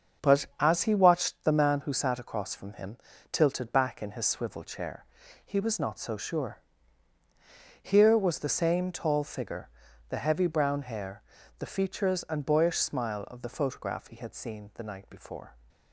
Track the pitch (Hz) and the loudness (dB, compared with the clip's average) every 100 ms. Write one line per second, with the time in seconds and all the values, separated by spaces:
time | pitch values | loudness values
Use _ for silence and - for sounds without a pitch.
0 | _ _ 143 143 - - 151 175 - 208 | _ _ 4 6 4 2 2 4 2 6
1 | 185 175 - - - 151 147 143 147 135 | 8 6 0 0 2 4 4 2 -2 -2
2 | 135 123 - 110 95 - 101 101 98 117 | 0 -2 -4 -6 -6 -8 -12 -8 -10 -10
3 | - - _ - 147 - 117 135 131 - | -18 -20 _ 2 2 2 0 2 2 -4
4 | 104 120 - - 113 - 82 - 85 - | -10 -4 -4 -4 -6 -6 -12 -6 -6 -8
5 | - _ - - _ 196 214 214 127 - | -18 _ -20 -20 _ -2 -2 -2 -4 -4
6 | - 110 - 165 120 - _ _ _ _ | -6 -6 -4 -4 -4 -8 _ _ _ _
7 | _ _ _ _ _ - - - - 202 | _ _ _ _ _ -20 -20 -20 2 6
8 | 214 226 190 - 143 - 165 180 180 - | 8 6 2 0 -4 0 2 2 -2 -2
9 | 160 147 147 - 120 90 - - - - | 0 0 0 -6 -6 -6 -10 -20 -20 -20
10 | - 113 135 156 175 156 143 143 127 110 | -8 -4 -2 0 0 2 0 -2 -4 -6
11 | 95 104 _ - - _ - - 190 - | -6 -10 _ -20 -20 _ -8 -2 -4 0
12 | 190 185 - 151 143 151 170 - - 135 | -2 -2 -4 -6 2 2 4 0 -2 -2
13 | 117 104 - 123 - - 139 - 98 98 | -4 -6 -8 -10 -12 -4 -4 -2 -6 -6
14 | - 113 113 - 120 107 104 - 110 95 | -10 -12 -12 -10 -10 -10 -12 -10 -10 -10
15 | - 95 - 85 - - _ _ _ | -14 -20 -12 -12 -12 -20 _ _ _